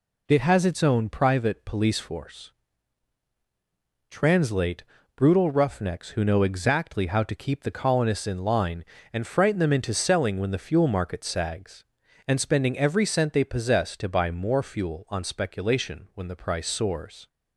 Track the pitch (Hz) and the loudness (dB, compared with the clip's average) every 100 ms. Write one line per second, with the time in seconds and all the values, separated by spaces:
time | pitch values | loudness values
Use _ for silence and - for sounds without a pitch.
0 | _ _ _ 147 143 185 180 165 156 120 | _ _ _ 2 4 4 2 2 2 2
1 | 107 - 131 131 113 98 - 107 110 107 | 0 0 2 2 0 -2 -6 0 2 0
2 | - 82 71 - - _ _ _ _ _ | -6 -10 -12 -20 -20 _ _ _ _ _
3 | _ _ _ _ _ _ _ _ _ _ | _ _ _ _ _ _ _ _ _ _
4 | _ - 147 180 135 98 87 87 - _ | _ -2 2 4 2 0 -2 -4 -14 _
5 | _ - 139 185 175 139 143 - 98 82 | _ 2 4 6 2 2 0 -2 -6 -6
6 | - - 104 101 98 92 90 147 - - | -8 -2 2 4 2 2 0 0 -2 -4
7 | 90 107 107 107 - 139 117 - 135 127 | -2 -2 -2 -6 -6 -4 -6 -2 0 2
8 | 117 101 - 90 95 117 90 85 - - | 0 -2 -4 -4 0 0 0 -6 -14 -20
9 | - 113 117 - 202 202 156 139 113 107 | -10 -8 -4 2 2 2 2 2 0 -4
10 | - 180 120 95 98 95 - 160 156 98 | 0 2 2 0 -4 -4 0 2 2 2
11 | 87 87 - 95 82 82 - - _ _ | -2 -6 -6 -4 -4 -6 -16 -20 _ _
12 | _ _ - 135 - 143 131 131 143 185 | _ _ -2 -2 2 2 2 0 0 2
13 | 214 - 151 143 135 123 113 107 - - | 0 0 0 0 0 -2 2 0 0 -6
14 | 98 95 85 85 98 135 - 110 90 80 | -2 0 0 -2 -2 -2 -2 -6 -6 -8
15 | - 98 87 - 95 - 95 131 - 78 | -8 -8 -6 -6 -8 -4 -2 -2 -2 -12
16 | - - 90 87 - 85 - - 107 80 | -14 -12 -10 -8 -4 -4 -4 -2 -2 -2
17 | 80 - - _ _ | -8 -20 -20 _ _